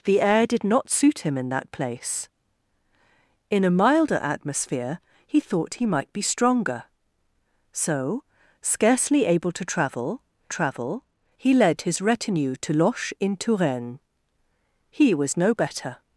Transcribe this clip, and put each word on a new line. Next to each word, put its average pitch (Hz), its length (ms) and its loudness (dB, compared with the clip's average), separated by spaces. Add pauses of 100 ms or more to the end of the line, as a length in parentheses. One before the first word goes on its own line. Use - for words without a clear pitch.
The 196 180 4
air 214 260 4
did 233 160 -2
not 214 260 0
suit - 300 4
him 143 180 -2
in 127 120 -4
that 131 220 -4
place. - 560 -6 (1200)
In 202 140 2
a 185 80 4
milder 240 440 4
atmosphere 143 840 -4 (280)
he 302 120 2
thought - 360 -4
he 247 100 -2
might 165 260 -2
be 208 100 -8
stronger; 220 640 0 (880)
so, 151 520 -4 (380)
scarcely 254 640 2
able 170 260 0
to - 140 -10
travel 151 560 -4 (260)
travel, 143 560 -6 (340)
he 262 160 2
led 196 300 4
his 175 180 -4
retinue 185 560 -2
to - 160 -6
Loches 156 460 0
in 196 180 -2
Touraine. 135 600 -2 (920)
He 254 240 4
was 143 220 -2
no 196 180 2
better. 143 420 -6 (200)